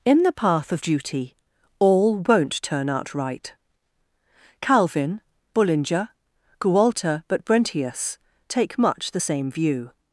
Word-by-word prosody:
In 280 +7 +6
the 365 - +4
path 170 - 0
of 175 -5 -2
duty 140 -4 -3 0.5
all 195 +1 +5
won't 175 - +3
turn 140 -2 -3
out 135 +1 -4
right. 130 -2 -6 1.1
Calvin, 185 - +2 0.3
Bullinger, 170 - +1 0.5
Gualter, 190 -5 +2
but 185 - -2
Brentius, 175 - 0 0.3
take 245 +1 -1
much 235 -3 +1
the 185 - -2
same 140 -6 -2
view. 140 -7 -2
170 Hz, 120 wpm, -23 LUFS, 140-215 Hz, 1.1 s, In